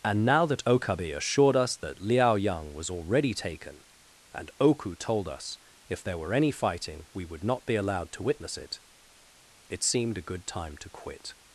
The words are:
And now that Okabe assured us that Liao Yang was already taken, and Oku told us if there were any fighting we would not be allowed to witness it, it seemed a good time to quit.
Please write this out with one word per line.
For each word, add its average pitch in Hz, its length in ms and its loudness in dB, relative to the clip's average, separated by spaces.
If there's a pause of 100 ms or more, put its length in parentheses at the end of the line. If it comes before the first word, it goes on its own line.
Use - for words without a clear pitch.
And 107 220 2
now 151 220 6
that 139 200 -2
Okabe 92 460 2
assured 135 460 4
us 127 180 2
that 78 260 -10
Liao 120 340 4
Yang 85 380 -2
was 80 160 -8
already 101 440 0
taken, 78 460 -8 (540)
and - 240 -10
Oku 139 380 2
told 104 320 -2
us - 300 -10 (320)
if - 120 -4
there 90 160 -6
were 80 140 -6
any 143 200 2
fighting 85 640 -4
we 92 100 -6
would 80 180 -10
not 123 220 -2
be 117 100 0
allowed 98 380 -2
to - 100 -10
witness 95 360 -4
it, - 240 -12 (880)
it 92 140 -4
seemed 117 340 0
a 87 100 -10
good 90 180 -6
time 78 340 -8
to - 100 -14
quit. - 460 -14 (180)